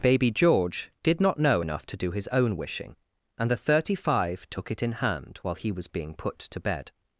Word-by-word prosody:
Baby 125 -1 +5
George 100 - +3
did 165 +2 +3
not 195 -5 +4
know 145 - +5
enough 80 -3 -4
to - - -7
do 90 -1 -2
his 100 0 -2
own 125 -4 +3
wishing, - - -6 0.4
and 115 +1 0
the 125 - +3
thirty 155 - +3
five 90 - 0
took 95 - -7
it 110 - -3
in 120 -1 0
hand 115 - -3
while - - -3
he 110 - -4
was 90 -2 -5
being 80 -1 -7
put - - -6
to - - -8
bed. - - -4
115 Hz, 215 wpm, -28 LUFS, 90-145 Hz, 0.4 s, Baby